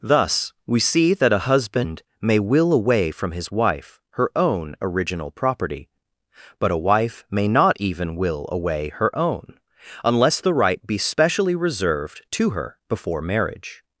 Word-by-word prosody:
Thus - - +2
we 120 0 +1
see 165 - +4
that 195 - +4
a 100 +2 0
husband 125 -9 0 0.2
may 110 0 +3
will 150 +11 +3
away 115 - +3
from 90 +4 -6
his 85 0 -8
wife 100 -10 -1 0.2
her - - 0
own 75 -3 0
original 90 -5 -3
property, 130 -1 -3 0.7
but - - +1
a 85 - 0
wife 105 +6 +1
may 100 +1 0
not 105 - +5
even 90 -4 -4
will 85 -5 -3
away 80 -4 -3
her - - -1
own, - - -3 0.5
unless 120 +6 +3
the 185 - +2
right 95 - +1
be 105 - -3
specially 175 - +2
reserved 175 -4 -2
to - - +1
her - - -7
before - - -4
marriage. - - -4
105 Hz, 155 wpm, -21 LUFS, 90-130 Hz, 0.7 s, not